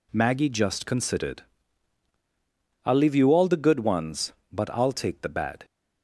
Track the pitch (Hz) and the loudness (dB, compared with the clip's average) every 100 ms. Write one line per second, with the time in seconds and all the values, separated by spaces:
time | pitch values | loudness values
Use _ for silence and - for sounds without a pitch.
0 | _ 107 113 131 147 110 101 - - 123 | _ 0 0 0 -2 0 -2 -2 -6 -4
1 | - 90 73 - _ _ _ _ _ _ | -2 -4 -6 -10 _ _ _ _ _ _
2 | _ _ _ _ _ _ _ _ 120 135 | _ _ _ _ _ _ _ _ 0 2
3 | 151 139 135 165 185 170 147 147 110 90 | 4 4 6 6 4 2 2 2 0 -2
4 | 80 78 - _ _ 95 107 - 131 127 | -4 -8 -10 _ _ -6 -4 0 -2 0
5 | 98 - - 80 71 73 - _ _ _ | -6 -6 -8 -6 -6 -10 -20 _ _ _